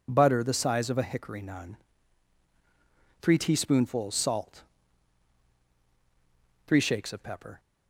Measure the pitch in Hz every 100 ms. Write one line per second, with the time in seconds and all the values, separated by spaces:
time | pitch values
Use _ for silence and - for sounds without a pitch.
0 | - 127 143 123 120 127 139 117 120 127
1 | 120 127 - 104 98 92 87 107 _ _
2 | _ _ _ _ _ _ _ _ _ _
3 | _ _ - 165 - 156 - 135 120 120
4 | 104 - - 110 - - - _ _ _
5 | _ _ _ _ _ _ _ _ _ _
6 | _ _ _ _ _ _ - 151 - 110
7 | - 107 - 98 - 95 _ _